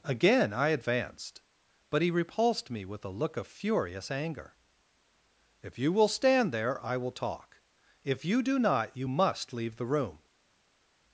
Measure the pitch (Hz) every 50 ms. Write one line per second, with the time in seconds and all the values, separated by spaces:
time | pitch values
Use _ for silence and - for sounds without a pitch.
0 | - - 131 113 - 190 247 262 202 104 101 117 139 156 160 135 - 120 120 123
1 | 95 - - - - - _ - _ _ _ _ _ _ _ _ _ _ - 151
2 | 165 180 165 175 170 170 - - 226 240 220 - - - 120 107 95 92 104 104
3 | - 98 92 104 147 156 - 120 98 - - - - 208 226 180 104 87 90 98
4 | 92 - 139 135 151 165 151 - - - _ _ _ _ _ _ _ _ _ _
5 | _ _ _ _ _ _ _ _ _ _ _ _ - 98 - - 127 156 180 220
6 | 214 208 - - - 262 262 262 240 170 120 110 110 123 139 - - 113 127 127
7 | 123 127 - - 127 110 90 - - _ - _ _ _ _ _ _ _ _ _
8 | _ 143 135 - - 165 214 262 233 269 269 269 240 196 143 120 110 104 - 123
9 | 131 135 131 160 190 170 - - - - - 117 117 117 110 - 123 117 143 151
10 | 127 95 78 78 _ _ _ _ _ _ _ _ _ _ _ _ _ _ _ _
11 | _ _